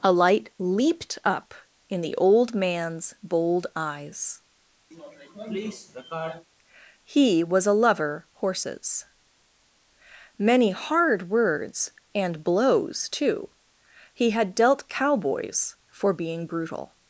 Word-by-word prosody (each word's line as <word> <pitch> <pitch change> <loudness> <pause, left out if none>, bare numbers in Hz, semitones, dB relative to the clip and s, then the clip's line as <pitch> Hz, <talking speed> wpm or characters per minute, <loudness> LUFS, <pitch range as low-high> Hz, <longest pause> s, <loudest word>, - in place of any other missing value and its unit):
A 195 - +7
light 180 +3 +4
leaped 225 - 0
up - - -1 0.3
in 190 -3 -4
the 160 - -5
old 225 +5 +5
man's 170 -4 -2
bold 175 -2 0
eyes. 150 -2 -5 2.6
He 250 - +4
was 185 +3 +3
a 205 - +5
lover 200 -10 +2
horses. 190 -1 -3 1.3
Many 230 0 +5
hard 305 - +1
words, 230 +2 0 0.2
and 175 -6 -3
blows, 200 +10 +2
too, 425 -2 -2 0.6
he 235 -2 +2
had 215 -4 -1
dealt 245 +4 +4
cowboys 290 - 0 0.2
for 200 -1 0
being 165 0 -6
brutal. 165 - -8
195 Hz, 100 wpm, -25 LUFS, 170-235 Hz, 2.6 s, A